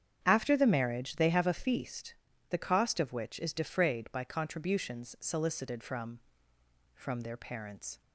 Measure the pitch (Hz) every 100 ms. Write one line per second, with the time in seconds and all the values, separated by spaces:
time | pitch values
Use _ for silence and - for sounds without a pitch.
0 | _ _ - 220 - 285 262 147 123 120
1 | 131 - 165 175 175 170 - 247 - -
2 | - - _ _ _ 175 - 185 233 -
3 | 143 120 107 - 160 - 151 - 170 117
4 | 113 127 127 - 156 - 160 196 - 120
5 | 120 - - 165 160 - 123 120 - 127
6 | 117 120 _ _ _ _ _ _ _ _
7 | - 123 117 120 - 117 104 101 - -
8 | _